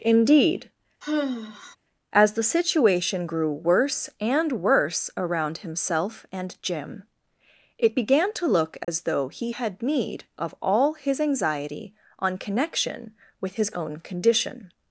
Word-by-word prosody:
Indeed, 275 +9 +5 1.4
as 210 +1 +6
the 225 0 -1
situation 220 - +3
grew 160 -2 -1
worse 175 - +1
and 285 +8 +1
worse 175 - +2
around 160 -3 -2
himself 170 +2 -3
and 185 -1 -8
Jim, 185 - -5 0.7
it 455 -7 +3
began 285 - +3
to 345 - -2
look 160 - +2
as 170 0 -3
though 135 -5 -1
he 235 - -6
had 230 -4 -5
need 290 +4 -2
of - - -5
all 265 +11 +3
his 275 -2 -2
anxiety 155 - -2 0.3
on 185 -1 -1
connection 230 0 -2 0.3
with 190 0 -5
his 215 -2 0
own 155 -3 -6
condition. 205 +4 0
205 Hz, 125 wpm, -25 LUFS, 170-260 Hz, 1.4 s, as